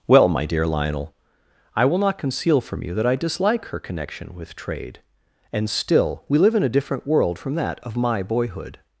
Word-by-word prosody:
"Well, - - +9
my - - 0
dear 80 0 0
Lionel, 75 -1 -2 0.6
I 120 - +4
will 165 +7 +3
not 195 0 +1
conceal 140 +1 +1
from 120 - -8
you 85 - -6
that 110 - 0
I 125 +1 +3
dislike 185 - 0
her - - -7
connection 80 +1 -9
with 85 -2 -12
trade, 60 - -8 0.5
and 105 0 -1
still - - +1
we 145 - +3
live 210 +8 +5
in 215 - +3
a - - +2
different 135 +1 -1
world 115 - +2
from 135 +2 -5
that 165 - -3
of 120 -2 -9
my 120 -4 0
boyhood. 115 +2 -4
120 Hz, 200 wpm, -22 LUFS, -, 0.6 s, Well